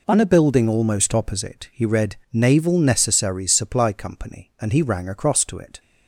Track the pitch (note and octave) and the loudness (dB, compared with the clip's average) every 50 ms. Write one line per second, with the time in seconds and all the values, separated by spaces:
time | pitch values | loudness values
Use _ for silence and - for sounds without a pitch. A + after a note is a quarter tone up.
0 | _ - F3+ G#3+ A3+ F3+ F3+ E3+ D#3 D3 B2 C3 A#2 A2 A2 A2+ A2+ A2 G#2+ G2 | _ 2 2 2 4 4 4 4 4 4 2 2 2 2 0 0 0 0 0 0
1 | - - - A2+ G#2+ - G#2+ G2 G2+ - - _ - - _ - A2+ G#2+ A2 A2 | -2 0 0 -2 -2 -2 -8 -8 -8 -10 -16 _ -20 -20 _ -4 -2 0 0 0
2 | G#2+ G2+ - - _ _ - A2+ A#2 B2+ C#3 D#3+ D#3+ E3+ F3 F3+ D#3 C3+ A2+ - | 0 -2 -6 -14 _ _ -2 2 4 4 4 4 2 2 0 2 2 2 2 0
3 | - - - - - G2 F#2 F#2 F#2+ F2+ - - G#2+ - - B2+ A#2+ A2 G2 - | 0 0 0 -2 -2 -2 -6 -6 -2 -2 -2 -2 -2 -2 0 0 0 0 -2 -6
4 | - F#2 E2+ _ - - - - - _ _ _ - G#2+ A2 D3+ E3 B2 G2+ F2+ | -12 -12 -12 _ -14 -14 -14 -18 -20 _ _ _ -6 0 0 0 0 0 -2 -4
5 | F2+ F#2+ F#2+ - - D3+ C3+ - - - - F2+ - - - - _ _ _ _ | -4 -8 -10 -4 -2 0 0 0 -2 -4 -8 -14 -16 -18 -20 -20 _ _ _ _
6 | _ | _